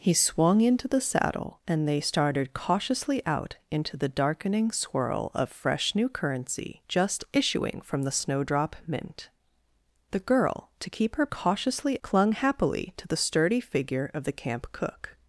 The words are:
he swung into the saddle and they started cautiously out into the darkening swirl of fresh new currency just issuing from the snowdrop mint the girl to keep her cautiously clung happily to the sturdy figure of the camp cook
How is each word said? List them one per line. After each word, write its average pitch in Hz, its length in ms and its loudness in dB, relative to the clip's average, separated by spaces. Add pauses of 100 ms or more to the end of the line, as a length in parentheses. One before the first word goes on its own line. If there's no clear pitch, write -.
he 170 120 4
swung 180 460 6
into 247 260 4
the 262 120 2
saddle - 680 0
and 156 200 2
they 147 140 0
started 143 540 0
cautiously 262 720 -2
out - 300 -4 (120)
into 151 260 -4
the 139 140 -2
darkening 196 640 0
swirl 113 640 -2
of - 160 0
fresh - 420 -2
new 226 160 0
currency - 800 -6
just - 360 0 (100)
issuing - 520 0
from 139 160 -2
the 135 100 -2
snowdrop 143 640 0 (120)
mint - 420 -8 (800)
the 196 100 -2
girl - 600 0
to - 100 -10
keep - 280 -2
her 294 140 2
cautiously 254 720 0
clung 202 300 4
happily - 680 0
to - 100 -14
the - 80 0
sturdy 175 460 2
figure 135 520 -2
of 143 120 -6
the 139 80 -2
camp 120 400 -6
cook - 440 -8 (120)